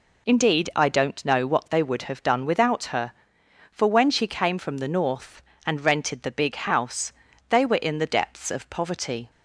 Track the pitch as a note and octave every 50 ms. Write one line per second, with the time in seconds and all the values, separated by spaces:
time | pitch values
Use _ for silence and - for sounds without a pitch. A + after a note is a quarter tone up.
0 | _ _ _ _ _ A3+ B3 A#3 B3 A3+ E3 D3+ E3+ - - - D3+ C#3+ - C#3
1 | C3+ C#3+ - - - C#3+ C3+ B2+ B2+ C3 D#3 D3+ - _ D#3 D#3+ D#3 C3 B2+ A#2
2 | - - C3+ - _ C#3+ B2 B2 C3 D3 E3 - A#3 B3 A#3+ - - - - B2
3 | A#2 B2 _ _ _ _ _ _ _ _ _ _ - - _ - A3 G#3+ G#3 A3+
4 | A#3+ C#4+ - - A3+ G3+ - - F#3+ F3 F3+ F3+ - D3+ C#3+ C3+ C3 C#3 D#3+ F#3
5 | E3+ C3+ C3 C3 - - - - _ _ _ _ - E3 D#3 C#3+ C#3 D3+ D3 D3+
6 | D3 - D3 B2+ - C3 B2+ - D3+ C#3+ - - - - - C3 B2 B2 - -
7 | - - _ _ _ _ _ _ _ _ A#3 A#3+ C4+ A#3+ A3+ - - D#3 D3+ D#3
8 | D#3 - - A2 - - _ - - - - C3+ - _ - - E3+ E3 F3+ -
9 | - - B2 A#2 A#2+ - _ _